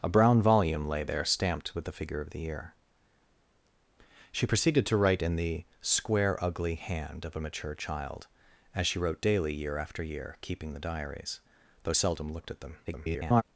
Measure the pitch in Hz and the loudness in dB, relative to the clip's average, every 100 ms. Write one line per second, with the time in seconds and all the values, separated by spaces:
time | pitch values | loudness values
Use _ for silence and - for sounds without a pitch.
0 | - 104 113 120 107 110 85 78 76 76 | 4 6 8 8 8 6 6 0 -2 -2
1 | 76 73 73 - 95 80 - 85 78 - | -2 -2 -2 0 0 -2 -4 -6 -8 -8
2 | 76 76 76 80 80 76 82 _ _ _ | -6 -6 -6 -6 -6 -6 -10 _ _ _
3 | _ _ _ _ _ _ _ _ _ _ | _ _ _ _ _ _ _ _ _ _
4 | - - - - - 113 165 147 - 107 | -20 -20 -14 -4 0 2 4 2 2 4
5 | 98 95 82 82 85 80 - _ - - | 4 4 2 0 0 -4 -8 _ -2 -2
6 | - 107 101 - 90 85 85 80 - 85 | 2 2 2 2 -2 -2 -4 -4 -4 -6
7 | 73 78 80 80 78 - 76 76 - 76 | -6 -10 -8 -6 -6 -6 -8 -8 -6 -6
8 | 71 - - _ _ _ _ 98 87 90 | -6 -10 -14 _ _ _ _ -2 -2 0
9 | 85 78 107 104 78 76 73 73 76 - | -2 0 2 2 0 -2 -4 -4 -6 -6
10 | 80 73 65 - - 90 78 71 82 82 | -6 -6 -8 -12 -8 -8 -6 -6 -6 -6
11 | 71 69 - - _ _ _ _ - 80 | -6 -8 -10 -12 _ _ _ _ -2 0
12 | 92 78 76 80 - - 67 76 - 73 | 0 -2 -6 -8 -10 -14 -14 -12 -12 -8
13 | 78 82 85 117 - | -6 -4 2 2 2